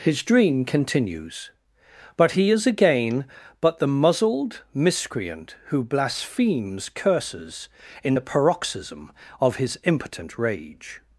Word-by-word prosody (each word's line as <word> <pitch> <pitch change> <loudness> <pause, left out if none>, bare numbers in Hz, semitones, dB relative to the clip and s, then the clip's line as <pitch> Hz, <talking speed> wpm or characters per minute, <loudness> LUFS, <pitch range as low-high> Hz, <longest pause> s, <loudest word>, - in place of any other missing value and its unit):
His 155 -5 +1
dream 195 - +4
continues; 120 - -2 0.7
but 170 -1 +6
he 195 +2 +3
is 220 0 +3
again 135 - +3 0.4
but 165 0 +3
the 155 - 0
muzzled 175 - +1
miscreant 100 - -2
who 140 -3 -1
blasphemes 125 - -2
curses 80 0 -3 0.3
in 135 -2 +1
the 130 - +1
paroxysm 75 - -2 0.3
of 130 -2 +2
his 130 -2 -3
impotent 125 - -3
rage. 100 -10 -6
135 Hz, 115 wpm, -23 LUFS, 115-175 Hz, 0.7 s, but